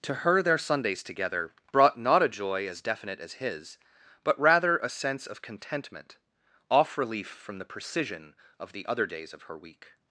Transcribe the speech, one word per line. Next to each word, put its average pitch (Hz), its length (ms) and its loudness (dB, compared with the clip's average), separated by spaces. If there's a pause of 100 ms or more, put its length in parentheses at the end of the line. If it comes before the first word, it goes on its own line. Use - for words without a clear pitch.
To 139 120 -4
her 175 260 4
their 165 160 4
Sundays 123 460 0
together 90 480 -4 (200)
brought 135 260 8
not 135 260 4
a 135 60 2
joy 98 380 -2
as 87 140 -10
definite 104 380 -4
as 82 140 -12
his, 82 440 -8 (460)
but - 160 0
rather 170 380 6
a - 120 -4
sense 135 380 -4
of - 140 -12
contentment, - 760 -12 (520)
off 143 280 4
relief 110 300 -2
from - 320 -14
the 92 60 -8
precision 98 680 -6 (260)
of 92 120 -12
the 101 160 -14
other 117 180 0
days 80 280 -12
of 73 100 -18
her 80 140 -12
week. 80 360 -20 (160)